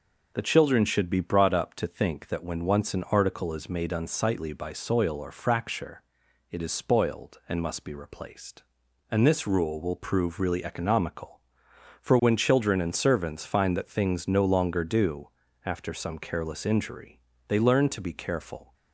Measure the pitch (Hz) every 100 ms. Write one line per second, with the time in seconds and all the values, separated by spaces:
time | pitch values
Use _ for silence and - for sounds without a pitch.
0 | _ _ _ - 104 160 151 123 104 -
1 | 87 92 87 101 95 87 - - 85 -
2 | 98 73 - 78 85 85 87 101 107 95
3 | - 104 95 - 87 78 - 87 85 85
4 | 82 - 113 117 80 73 78 78 - 120
5 | 92 73 67 - - 117 - - - 82
6 | _ _ _ _ _ 87 82 - - 117
7 | 98 - - - - 87 82 - - 71
8 | 71 - - - - - _ _ _ _
9 | _ 110 127 156 - 95 80 78 85 87
10 | - 98 87 85 92 87 78 - 90 113
11 | 82 - - - _ _ _ - - -
12 | - 127 117 113 - 131 104 92 85 -
13 | 135 120 85 76 - 104 95 90 - -
14 | 95 90 - 95 95 92 90 87 82 113
15 | 95 71 73 _ _ _ 92 87 - 82
16 | - 82 - 85 80 76 110 107 - 73
17 | - - _ _ - 107 117 131 143 -
18 | 92 - - 82 - - - _ _